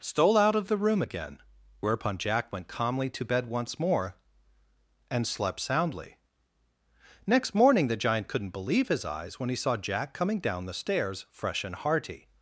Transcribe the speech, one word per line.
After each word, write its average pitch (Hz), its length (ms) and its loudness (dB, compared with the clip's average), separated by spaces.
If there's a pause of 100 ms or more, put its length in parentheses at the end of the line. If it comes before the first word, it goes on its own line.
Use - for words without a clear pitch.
stole 190 360 4
out 214 180 4
of 208 120 0
the 220 100 2
room 208 240 2
again; 78 420 -4 (400)
whereupon 107 360 0
Jack 110 340 0
went 92 160 -8
calmly 131 420 -2
to - 140 -6
bed 123 240 0
once 117 300 -4
more 127 380 0 (920)
and 120 160 0
slept - 340 -2
soundly! 131 580 -4 (1080)
Next 254 280 2
morning 214 340 6
the 113 80 2
giant 110 320 0
couldn't 101 220 -4
believe 113 380 -2
his 160 160 -8
eyes 80 340 -8
when 123 120 -2
he 123 60 -2
saw 123 200 0
Jack 104 380 -4
coming 202 240 0
down 92 280 -2
the 92 60 -6
stairs 101 580 -2
fresh - 340 -4
and 92 120 -8
hearty. - 520 -2 (140)